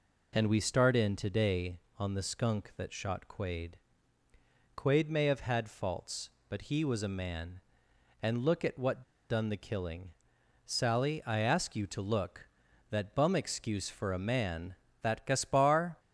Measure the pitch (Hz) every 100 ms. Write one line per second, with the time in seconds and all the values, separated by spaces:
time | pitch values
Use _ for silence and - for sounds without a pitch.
0 | _ _ _ 110 107 107 - 135 127 123
1 | 104 98 104 107 107 90 90 90 _ -
2 | 101 98 - - 117 107 - - - -
3 | 101 90 - - 95 87 85 85 _ _
4 | _ _ _ - _ _ _ - 135 147
5 | 156 156 147 139 123 120 113 - 95 87
6 | - - - _ _ 107 - 147 151 113
7 | 104 95 92 82 85 92 _ _ _ _
8 | _ _ 110 120 135 170 - - 127 127
9 | - _ _ 113 110 101 - 104 87 85
10 | 92 - _ _ _ _ - - 123 117
11 | 139 156 - 110 110 170 - 113 101 -
12 | 98 110 87 - - _ _ _ _ 107
13 | 95 - 156 185 - - - 101 - -
14 | 101 92 98 127 98 82 90 - _ _
15 | 113 110 - 135 - 139 139 151 170 156
16 | _